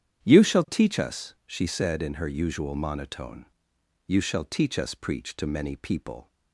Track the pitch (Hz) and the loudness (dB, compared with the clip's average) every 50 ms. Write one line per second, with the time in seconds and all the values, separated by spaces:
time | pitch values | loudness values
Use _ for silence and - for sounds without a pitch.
0 | _ _ _ _ _ 101 139 196 220 - - 190 160 _ - - - - - - | _ _ _ _ _ 10 10 10 10 8 4 2 2 _ 2 2 2 2 2 -2
1 | 78 60 - - - - - _ _ _ - - 92 85 - - 101 87 80 78 | -4 -4 -6 -12 -14 -14 -18 _ _ _ -4 -4 -4 -4 -2 -2 -2 -2 -2 -2
2 | 80 73 71 73 80 73 69 73 85 82 71 - 76 71 71 73 78 76 76 71 | -4 -6 -4 -6 -6 -6 -2 -2 -2 -2 -2 -4 -6 -4 -4 -4 -4 -4 -6 -6
3 | 69 - - - 65 58 - 62 - _ _ _ _ _ _ _ _ _ _ _ | -8 -10 -10 -12 -12 -12 -12 -16 -20 _ _ _ _ _ _ _ _ _ _ _
4 | _ - 92 98 92 - - 90 78 _ - - 156 131 - - 69 - - _ | _ 0 0 0 0 0 -4 -6 -6 _ -2 -2 -2 0 0 -4 -6 -6 -8 _
5 | - - 76 - - - - - 80 76 76 76 73 71 69 - - - 90 78 | -6 -6 -6 -6 -6 -12 -8 -6 -4 -4 -4 -4 -4 -6 -8 -10 -4 -4 -4 -4
6 | _ - 58 60 - _ _ _ _ _ | _ -10 -14 -14 -16 _ _ _ _ _